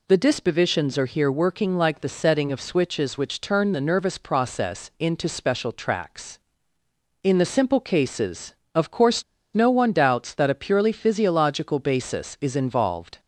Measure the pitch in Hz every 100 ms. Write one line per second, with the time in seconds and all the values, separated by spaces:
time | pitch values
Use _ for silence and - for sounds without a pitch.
0 | - 185 269 302 185 156 175 - 147 131
1 | 131 156 143 135 180 - 196 180 165 156
2 | 139 - 165 151 143 139 - 180 175 -
3 | 135 - 139 - - 202 202 160 143 185
4 | 185 - - 143 127 - 95 87 - _
5 | 165 165 165 - 135 123 120 - - 95
6 | 80 - - - _ _ _ _ _ _
7 | _ _ 190 185 175 - 262 269 - 170
8 | 127 - 101 82 - _ _ 160 156 -
9 | 233 226 - _ _ 208 233 247 240 165
10 | 135 120 - - 143 135 - 202 214 214
11 | 226 208 202 165 151 143 156 147 143 131
12 | - 87 - - 143 139 131 127 101 85
13 | 87 -